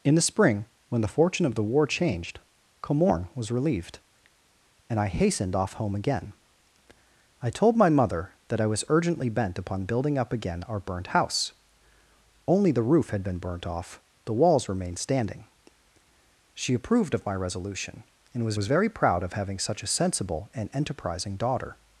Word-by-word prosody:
"In 145 +2 +6
the 165 - +5
spring, 120 - +4 0.2
when 120 -1 0
the 105 - -3
fortune 175 +3 +4
of 135 - 0
the 110 - -1
war 140 +9 +4
changed, 115 - -2 0.4
Comorn 145 - +2
was 120 -2 -6
relieved, 125 - -2 0.9
and 115 -3 -1
I 105 - +2
hastened 105 - +1
off 95 +1 -1
home 105 -3 -4
again. 105 -1 -3 1.1
I 120 - -1
told 225 - +4
my 210 -5 +8
mother 105 - +2 0.2
that 115 - -2
I 110 - +2
was 110 -1 +1
urgently 160 -4 +2
bent 100 -4 -2
upon 95 0 -6
building 130 +8 0
up 125 -2 -2
again 95 -7 -5
our 105 +1 -6
burnt 90 -1 -8
house - - +2 0.9
only 185 +1 +5
the 120 -5 +1
roof 150 0 +4
had 105 -2 -3
been 95 -2 -5
burnt 90 0 -8
off, 85 0 -8 0.2
the - - -4
walls 160 +2 +5
remained 90 -3 -6
standing. 130 -8 -2 1.1
She 130 - -2
approved 225 - +1
of - - -1
my 100 -1 -2
resolution, 95 +1 -6 0.3
and 120 - -3
was 110 -2 -2
was 105 -1 -2
very 220 +6 +4
proud 85 - +2
of 90 - -7
having 100 -2 -5
such 105 +2 -3
a 105 - -9
sensible 105 - 0
and 105 -3 -6
enterprising 100 - -4
daughter. - - -3
110 Hz, 175 wpm, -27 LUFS, 95-150 Hz, 1.1 s, my